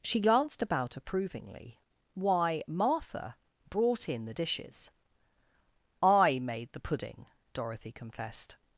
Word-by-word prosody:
She 230 - +3
glanced 240 +8 +4
about 130 - -1
approvingly, 130 - -7 0.4
why 175 -4 +1
Martha 210 - -1 0.3
brought 235 +3 +1
in 115 -2 -4
the 110 - -9
dishes. 165 +7 -2 1.1
"I 190 -8 +7
made 120 -2 -6
the - - -11
pudding," - - -6 0.3
Dorothy 115 -1 -7
confessed. 115 -2 -6
165 Hz, 110 wpm, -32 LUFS, -, 1.1 s, I